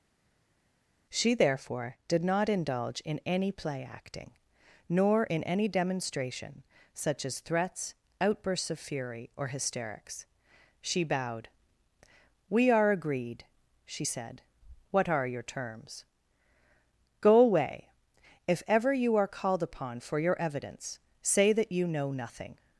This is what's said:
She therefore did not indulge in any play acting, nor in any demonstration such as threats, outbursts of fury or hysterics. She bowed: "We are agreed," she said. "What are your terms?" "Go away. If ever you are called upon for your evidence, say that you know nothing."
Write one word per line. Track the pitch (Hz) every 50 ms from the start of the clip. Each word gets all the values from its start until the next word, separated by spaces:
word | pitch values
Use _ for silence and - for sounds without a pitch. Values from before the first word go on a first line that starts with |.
| _ _ _ _ _ _ _ _ _ _ _ _ _ _ _ _ _ _ _ _ _ _
She | - - - 226 247
therefore | 233 175 143 135 131 - - 123 123 117 123 - _ _
did | - 170 170 170
not | 185 190 202 214 220
indulge | 208 185 160 147 131 123 120 120 127 -
in | - - 151 - _
any | - 180 185 190 196
play | 190 - - 160 143 131 131
acting, | 123 107 - _ - - - - - _ _ _ _ _ _ _ - - _ _
nor | _ 170 180 196 202 214 220 226
in | - 165 156 -
any | - 175 202 214
demonstration | 214 180 190 175 185 185 185 - - - 147 127 127 - - - 104 135 139 - _ _ - - _ _
such | - - 160 139 - -
as | 135 - -
threats, | _ - 160 170 180 185 _ - - - - _ _ _ _ _
outbursts | 180 202 214 - - 190 185 - - -
of | 165 -
fury | - - 151 135 127 123 117 117 120 - _
or | - 139
hysterics. | 123 135 131 - - - 127 117 110 101 - _ - - - - _ _ _ _ _ _ _ - _ _ _
She | - - - 185 170
bowed: | 143 156 135 127 120 117 113 - - _ _ _ _ _ _ _ _ _ _ - _ - - _ _ _ _ _ _
"We | 190 233 254 254
are | 233 214 214 208
agreed," | 208 175 147 151 143 127 120 117 117 - - _ _ _ _ _ _ _ _
she | - - -
said. | 151 - - 123 117 120 - - _ _ _ _ - - - - _ _
"What | - 196 185 180
are | 165 143 131 127
your | 123 120 113
terms?" | - - 143 127 113 113 113 - - - - - _ _ _ _ _ _ _ _ _ _ _ _ _ _ _ _ _ _ _ _ _ _ _
"Go | - 214 220 233
away. | 254 240 196 160 135 - - - - _ _ _ _ _ _ _ _ - - _ _ -
If | 175 - -
ever | - 208 226 220 269
you | 277 262 240 240 220
are | 208 196 196
called | - - - 190 185 175
upon | 165 - - - 139 123 120 120
for | - - 151 151
your | 160 175 - -
evidence, | 165 160 143 139 113 101 73 - - - - - _ _ _ _
say | - - - 202 196 208
that | 220 220 220 -
you | 180 180 180
know | 175 160 147 139 139
nothing." | 139 131 120 117 - - 92 - - _ _ _ _